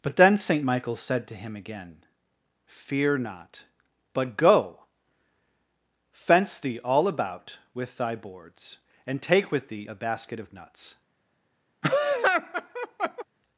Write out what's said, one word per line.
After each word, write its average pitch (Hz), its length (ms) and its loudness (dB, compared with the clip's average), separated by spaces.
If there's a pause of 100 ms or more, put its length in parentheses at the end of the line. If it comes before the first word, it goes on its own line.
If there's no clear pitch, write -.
But 135 140 -4
then 196 220 8
Saint 151 260 0
Michael 127 320 0
said 120 320 -4
to 113 80 -14
him 107 200 -12
again," 95 420 -14 (680)
Fear 143 540 -2
not, 95 440 -12 (500)
but 127 220 -4
go! 151 480 4 (1300)
Fence - 500 2
thee 117 240 -6
all 135 240 2
about 113 520 -6 (140)
with 123 240 -10
thy 117 180 -4
boards, 92 640 -18 (260)
and 135 160 -6
take 196 300 2
with 143 180 -4
thee 104 180 -10
a 107 100 -14
basket 113 440 -6
of 101 140 -16
nuts. - 420 -18 (2500)